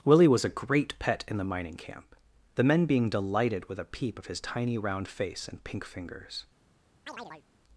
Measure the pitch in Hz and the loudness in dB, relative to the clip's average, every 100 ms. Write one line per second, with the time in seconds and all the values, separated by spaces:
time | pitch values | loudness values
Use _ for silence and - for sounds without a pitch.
0 | 139 156 170 117 110 - 120 143 139 - | 8 8 8 6 2 -4 0 0 0 -4
1 | - 110 - 107 95 90 85 - - - | -2 -2 -4 -6 -4 -6 -8 -12 -16 -16
2 | _ - _ _ _ - 127 160 165 131 | _ -20 _ _ _ 2 4 4 4 2
3 | 113 104 98 104 120 98 - 95 85 - | 2 0 0 0 0 -2 -6 -10 -10 -6
4 | 127 - - 87 - 123 120 117 101 95 | -6 -8 -12 -10 -8 -4 -2 -2 -2 -4
5 | 95 - 95 - - - - 101 - 95 | -6 -6 -6 -6 -12 -14 -10 -10 -10 -12
6 | 87 - - - - _ _ _ _ _ | -12 -14 -14 -16 -16 _ _ _ _ _
7 | - 220 156 156 _ _ _ | -16 -16 -16 -18 _ _ _